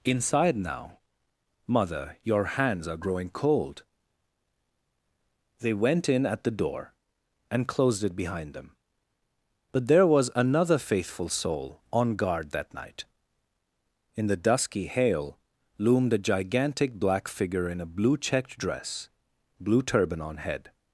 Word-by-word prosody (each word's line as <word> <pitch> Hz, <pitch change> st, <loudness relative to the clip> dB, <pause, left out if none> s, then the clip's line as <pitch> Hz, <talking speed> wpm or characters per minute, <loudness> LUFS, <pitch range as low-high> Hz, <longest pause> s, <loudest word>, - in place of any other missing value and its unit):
Inside 145 Hz, +7 st, +3 dB
now, 80 Hz, -10 st, -7 dB, 0.7 s
mother, -, -, -1 dB
your 105 Hz, -1 st, 0 dB
hands 115 Hz, -12 st, 0 dB
are 80 Hz, -1 st, -6 dB
growing 90 Hz, +1 st, -4 dB
cold." 140 Hz, -, 0 dB, 1.8 s
They 115 Hz, -2 st, 0 dB
went 145 Hz, +11 st, +2 dB
in 135 Hz, -1 st, +3 dB
at -, -, -3 dB
the 120 Hz, -, +1 dB
door, 110 Hz, -3 st, -5 dB, 0.6 s
and 120 Hz, 0 st, 0 dB
closed 125 Hz, -7 st, +2 dB
it 100 Hz, -4 st, -2 dB
behind 85 Hz, -6 st, -6 dB
them. -, -, -15 dB, 1.0 s
But 130 Hz, -2 st, 0 dB
there 180 Hz, +8 st, +8 dB
was 140 Hz, -6 st, +5 dB
another 155 Hz, +7 st, +4 dB
faithful 95 Hz, -7 st, -3 dB
soul 65 Hz, -1 st, -3 dB
on 115 Hz, -1 st, +2 dB
guard 80 Hz, -5 st, -2 dB
that -, -, -6 dB
night. -, -, -11 dB, 1.1 s
In 110 Hz, -, -2 dB
the 100 Hz, -4 st, 0 dB
dusky 115 Hz, -3 st, +1 dB
hail 75 Hz, -, 0 dB, 0.4 s
loomed 120 Hz, +2 st, +4 dB
a -, -, +4 dB
gigantic 125 Hz, +9 st, 0 dB
black 95 Hz, -1 st, 0 dB
figure 90 Hz, -1 st, -2 dB
in 90 Hz, 0 st, -6 dB
a 85 Hz, -1 st, -10 dB
blue 115 Hz, -, +3 dB
checked 130 Hz, -3 st, -2 dB
dress, -, -, -5 dB, 0.5 s
blue 115 Hz, +5 st, +3 dB
turban 90 Hz, -10 st, +1 dB
on 80 Hz, 0 st, -9 dB
head. 75 Hz, -, -7 dB
110 Hz, 135 wpm, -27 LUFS, 90-130 Hz, 1.8 s, there